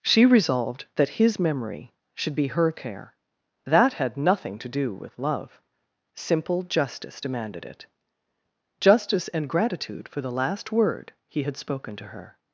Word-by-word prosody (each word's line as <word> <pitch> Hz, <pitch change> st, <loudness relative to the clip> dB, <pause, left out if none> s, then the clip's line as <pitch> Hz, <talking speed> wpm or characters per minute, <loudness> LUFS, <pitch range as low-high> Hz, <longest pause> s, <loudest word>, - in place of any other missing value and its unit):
She 225 Hz, +2 st, +7 dB
resolved 135 Hz, -, +4 dB
that 145 Hz, -2 st, +1 dB
his 225 Hz, -2 st, +4 dB
memory 130 Hz, -8 st, -3 dB, 0.2 s
should 155 Hz, -3 st, -4 dB
be 145 Hz, -2 st, 0 dB
her 165 Hz, +3 st, +2 dB
care. 120 Hz, -10 st, -12 dB, 0.5 s
That 230 Hz, -, +5 dB
had 130 Hz, -3 st, -3 dB
nothing 150 Hz, -, +1 dB
to 125 Hz, -, -9 dB
do 130 Hz, -3 st, -3 dB
with -, -, -14 dB
love; -, -, -4 dB, 0.5 s
simple 175 Hz, +2 st, -1 dB
justice 160 Hz, -8 st, -3 dB
demanded 115 Hz, -9 st, -6 dB
it. -, -, -15 dB, 0.9 s
Justice 195 Hz, -2 st, +5 dB
and 155 Hz, -4 st, -4 dB
gratitude 175 Hz, -, -2 dB
for 145 Hz, -, -7 dB
the 130 Hz, -2 st, -6 dB
last 135 Hz, -, -3 dB
word 220 Hz, -1 st, 0 dB
he 150 Hz, -, -3 dB
had 140 Hz, 0 st, -5 dB
spoken 135 Hz, -7 st, -7 dB
to 105 Hz, 0 st, -12 dB
her. -, -, -15 dB
145 Hz, 155 wpm, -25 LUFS, 125-180 Hz, 0.9 s, She